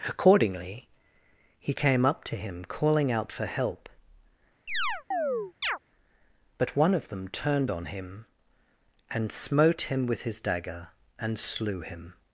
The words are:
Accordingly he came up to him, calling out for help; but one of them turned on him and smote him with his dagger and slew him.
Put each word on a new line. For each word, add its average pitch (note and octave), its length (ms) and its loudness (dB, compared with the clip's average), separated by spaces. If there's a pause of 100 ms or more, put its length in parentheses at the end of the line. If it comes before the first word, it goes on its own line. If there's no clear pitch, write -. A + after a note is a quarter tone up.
Accordingly G#2 800 4 (680)
he - 160 -4
came C3 320 4
up C#3+ 200 0
to - 100 -6
him, F#2 300 -8
calling D3+ 460 2
out A2+ 200 -2
for - 140 -4
help; G#2 440 -4 (2750)
but - 200 -2
one E3 180 4
of - 140 -4
them F#2+ 200 -8
turned C#3+ 420 0
on E2+ 160 -4
him F#2+ 400 -10 (880)
and A2 200 -2
smote D#3 520 4
him C3 220 0
with A#2+ 180 -2
his A2 180 -6
dagger F2 480 -4 (280)
and A2+ 220 -4
slew G2+ 420 -2
him. E2+ 320 -12 (200)